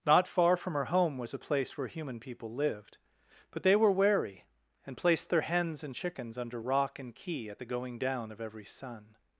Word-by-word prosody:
Not 155 Hz, +4 st, +7 dB
far 175 Hz, 0 st, +5 dB
from 180 Hz, 0 st, -5 dB
her 140 Hz, -2 st, 0 dB
home 175 Hz, -5 st, +2 dB
was 120 Hz, -2 st, -5 dB
a -, -, -5 dB
place 140 Hz, -4 st, -1 dB
where 135 Hz, -3 st, -3 dB
human 140 Hz, -8 st, -7 dB
people 115 Hz, -2 st, -10 dB
lived. 125 Hz, -7 st, -2 dB, 0.5 s
But -, -, -7 dB
they 190 Hz, +2 st, +7 dB
were 215 Hz, -1 st, +6 dB
wary, 195 Hz, -, +2 dB, 0.4 s
and 135 Hz, -2 st, -9 dB
placed 170 Hz, +1 st, +3 dB
their 170 Hz, -3 st, +3 dB
hens 165 Hz, -2 st, -1 dB
and 135 Hz, -3 st, -7 dB
chickens 125 Hz, -8 st, -5 dB
under 120 Hz, -1 st, -5 dB
rock 135 Hz, +4 st, 0 dB
and 120 Hz, -3 st, -11 dB
key 155 Hz, -, -6 dB
at 105 Hz, -, -12 dB
the 125 Hz, -, -9 dB
going 125 Hz, 0 st, -5 dB
down 130 Hz, -4 st, -2 dB
of 110 Hz, +1 st, -11 dB
every 110 Hz, -2 st, -9 dB
sun. 110 Hz, -3 st, -8 dB
135 Hz, 210 wpm, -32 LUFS, 120-170 Hz, 0.5 s, Not